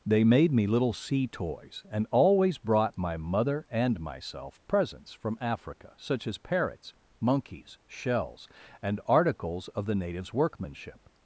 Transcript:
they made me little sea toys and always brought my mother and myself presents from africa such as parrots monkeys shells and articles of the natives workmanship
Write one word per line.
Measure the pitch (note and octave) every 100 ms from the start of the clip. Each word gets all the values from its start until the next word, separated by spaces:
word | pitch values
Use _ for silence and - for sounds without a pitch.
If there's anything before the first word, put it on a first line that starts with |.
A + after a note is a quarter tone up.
they | - G#2+
made | A2+ B2 E3
me | B2
little | G2+ A#2 B2
sea | G#2+ - C3+ C3
toys | - E2+ C#2+ - - -
and | G#2+ A2
always | B2 F3 G3 F#3+ E3+
brought | A2 G#2+ A2 -
my | F2+ E2
mother | D#2+ G2 B2 D3 -
and | A2+ B2 F#2+
myself | D#2 C3+ - C#3 - _ -
presents | G3+ F3+ B1+ -
from | - A2 A2+
africa | A#2+ A2+ - - - -
such | - C3
as | A#2 G#2
parrots | - F3+ A#2 - - _ _ _
monkeys | A2+ C#3 - E2 - -
shells | _ - B2+ A#2+ D#2 A#1+ - - - -
and | G2+ G#2 -
articles | C3+ F3 B2 E2+ F2 -
of | -
the | G#2
natives | G#2 F2 F2 F#2+
workmanship | B2 D#3+ - D#2 C#2 - - _ _